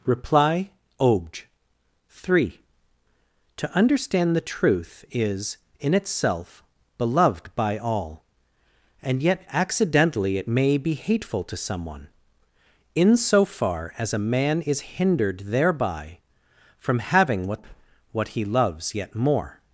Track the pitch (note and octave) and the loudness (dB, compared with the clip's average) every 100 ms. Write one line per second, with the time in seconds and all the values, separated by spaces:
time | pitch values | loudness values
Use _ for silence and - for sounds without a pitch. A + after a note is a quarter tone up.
0 | - B2 - D3+ D3 E3+ G3 _ _ _ | 0 -2 2 4 4 0 -4 _ _ _
1 | C3 G#2 D#2+ - - _ _ _ _ _ | 2 2 -2 -16 -20 _ _ _ _ _
2 | _ - - F3+ G2+ - _ _ _ _ | _ -14 0 2 0 -6 _ _ _ _
3 | _ _ _ _ _ - D3 F3+ A#3 C#4+ | _ _ _ _ _ -10 -4 2 2 2
4 | - F#3 F3 E3 - - E3 F2+ E2+ - | 0 0 2 0 -2 0 2 2 -2 -18
5 | - B2 G#2+ F#2+ G#2 - _ _ C#3+ F#3+ | -8 -4 -2 -2 -8 -10 _ _ 0 0
6 | G3 - B2+ E2+ F2 - _ _ _ - | 0 -2 -2 -2 -8 -20 _ _ _ -4
7 | A#2+ C#3+ E3+ F#2 - - G#2+ G#2 A#2 A2 | 0 4 2 0 -8 -2 -2 -2 -2 -2
8 | D#2+ D#2 _ _ _ _ _ _ _ _ | -4 -12 _ _ _ _ _ _ _ _
9 | C3+ B2+ D#3+ F3+ - C#3+ F#3 - G3 D3 | -4 0 0 -2 -4 -4 -2 0 2 4
10 | D#3+ A#2 G2 F#2+ - A#2 C#3 C#3+ D3+ D#3 | 2 2 0 -2 0 2 2 2 0 -4
11 | - A3 - G#2 F2 - - F#2 D#2+ D2 | -2 -2 -2 -6 -4 -8 -6 -6 -6 -12
12 | D2 _ _ _ _ _ _ _ _ - | -18 _ _ _ _ _ _ _ _ 2
13 | F#3 A#3 - G3+ G3+ - G2 E2 E2 - | 4 4 4 4 2 0 -2 -2 -8 -6
14 | A2+ A2 G#2+ B2+ C#3+ D#3+ D3+ C#3 - - | -4 -2 0 0 0 -2 -2 -4 -6 -2
15 | F#3+ E3 G2+ F#2+ G2+ A#2+ E3 D3+ G#2+ D#2+ | 0 2 0 -2 -4 0 0 0 -4 -4
16 | D2+ E2+ _ _ _ _ _ _ - A#2+ | -12 -18 _ _ _ _ _ _ -2 -2
17 | G#2+ F3+ E3+ G2+ F#2 G#2+ - - _ _ | 2 2 4 0 -4 -8 -10 -20 _ _
18 | _ A2 G#2+ - G2+ A#2+ A2 D#2 - G#2+ | _ -4 -4 -4 0 2 0 -2 -8 -6
19 | F2+ G#2+ C3+ C3 - - _ | -8 -2 2 2 -2 -14 _